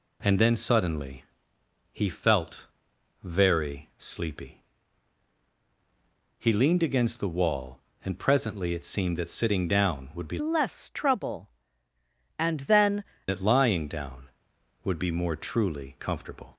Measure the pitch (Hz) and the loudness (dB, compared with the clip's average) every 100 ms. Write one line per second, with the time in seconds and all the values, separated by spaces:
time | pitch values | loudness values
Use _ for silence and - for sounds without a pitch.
0 | _ _ 104 98 113 110 - 117 90 78 | _ _ 0 4 4 2 2 2 2 -2
1 | 67 69 _ _ _ _ _ _ _ - | -6 -12 _ _ _ _ _ _ _ -4
2 | 101 - 117 101 78 - - _ _ _ | -4 2 2 2 0 -14 -20 _ _ _
3 | _ _ 95 85 95 85 76 71 71 _ | _ _ -4 4 4 4 0 -6 -14 _
4 | - - 82 73 67 - _ _ _ _ | -12 -6 -6 -6 -14 -16 _ _ _ _
5 | _ _ _ _ _ _ _ _ _ _ | _ _ _ _ _ _ _ _ _ _
6 | _ _ _ _ 117 104 139 175 156 127 | _ _ _ _ 0 2 2 2 2 0
7 | 120 - 95 85 87 71 64 - _ _ | 0 -2 -4 0 0 0 -8 -16 _ _
8 | 95 90 - 143 113 98 87 85 - - | -8 -2 2 2 0 -4 -4 -4 -4 -2
9 | 90 85 85 - 113 98 87 101 98 71 | -2 -2 -2 -2 0 0 2 2 2 0
10 | 67 85 76 87 302 330 254 - - - | -8 -10 -6 -4 -2 -2 -2 -6 -12 -4
11 | 285 233 131 92 95 _ _ _ _ _ | -2 -2 -4 -8 -12 _ _ _ _ _
12 | _ _ _ - 165 156 135 208 208 202 | _ _ _ -4 -2 -2 2 4 4 0
13 | - _ - 95 95 127 131 90 76 78 | -6 _ -6 0 4 4 4 2 0 -6
14 | 69 65 67 _ _ _ _ _ 101 82 | -6 -10 -18 _ _ _ _ _ -4 0
15 | 87 82 87 78 - 117 101 73 69 - | 0 0 0 -2 -2 0 0 -2 -10 -8
16 | - 80 - 71 - | -4 -4 -6 -14 -16